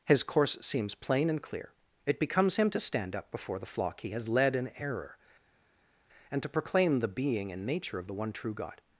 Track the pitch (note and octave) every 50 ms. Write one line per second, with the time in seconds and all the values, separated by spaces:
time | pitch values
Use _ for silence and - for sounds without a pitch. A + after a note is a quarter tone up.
0 | _ - D3 B2+ - - - D3+ C#3+ C3+ - - - - - C3 G#2+ G2+ - _
1 | - - C3+ C3+ D#3 E3 D#3 D3+ - - - E2+ - - _ _ _ _ _ _
2 | _ C#3 C#3 - D#3 - - F#3 F#3+ F#3+ - - G#3+ G#3+ - G3+ - - - A#2+
3 | G2 F#2 F#2+ G2 - _ - - - - F#2+ F#2+ F#2+ - - A#2 G2 F2 - -
4 | - G2 G2+ A#2 A#2 A2+ A2+ B2 C3+ C3+ B2+ B2+ B2+ A#2+ - - D3 C#3+ B2+ F#2+
5 | D2+ C#2 - _ _ _ - _ _ _ _ _ _ _ _ _ _ _ _ _
6 | _ _ - - - - C#3 C#3 B2 C3+ - D#3+ - - - F#3 F#3 E3+ C#3+ B2+
7 | A2+ G#2 F#2 - C3+ D3 A#2+ G#2 G2 G2 F2 F#2 G2 A2+ D3+ F3+ - - - F#2
8 | F2+ F#2 G2+ G2 A2 A2 G#2 - - A2+ G#2+ - F#2 D2+ - - _ _ _